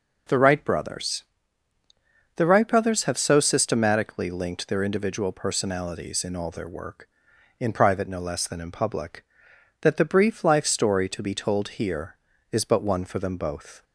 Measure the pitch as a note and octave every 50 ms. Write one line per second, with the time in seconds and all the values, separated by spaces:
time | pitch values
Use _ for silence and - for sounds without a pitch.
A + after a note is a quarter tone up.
0 | _ _ _ _ _ - C#3+ B2+ C3 C3+ D3+ D3 _ - F#2+ D#2 - - - -
1 | - - - - _ _ _ _ _ _ _ _ _ _ _ _ _ _ _ _
2 | _ _ _ _ _ _ _ - E3+ E3 F#3 G#3 A3+ - - A3+ A3 A#3 A3 -
3 | - - B2 - - - D3 D3 C#3+ - - C3+ - - C3 A#2 A2 G#2+ G#2+ G#2+
4 | G#2 - - - F#2 F2 F2+ F2+ F2+ F2+ F2 - - - G#2+ G2 G2 G2+ G2+ G2+
5 | G2+ G2 F#2 - G2+ F#2 F2+ - - G2 F2+ - - G2 F#2 F2+ F2+ F2 E2 D2
6 | - - - - - F2+ F2+ F2 E2+ E2 E2+ E2+ E2+ E2+ F#2 - - F2 - -
7 | - _ _ _ _ _ _ _ _ _ _ _ B2+ A#2 G#2+ - A#2+ G2+ G2 F#2
8 | G2 F2+ F#2+ F2+ F2+ F2+ F2 - - - F2+ E2+ E2+ E2+ - - A2+ G#2 - F2+
9 | D2+ D#2 - - _ _ _ _ _ _ - _ _ _ _ _ - D#3+ - -
10 | E3 D#3 - F#3+ G3+ A3+ - - - E3+ D3+ D3+ - - - - C3 G#2+ G2+ F#2+
11 | F#2+ F#2+ - - G#2 G2+ G2 - - A2+ G#2 G2+ G2+ - - - A#2+ F#2+ E2 D2+
12 | D#2+ - - _ _ _ _ _ _ _ - A2+ - _ A#2 G2 G#2 G#2 F#2+ F2+
13 | F#2 - - G#2 F#2+ F#2 F#2 F2 G2 D#2 D2 - - - - - _ _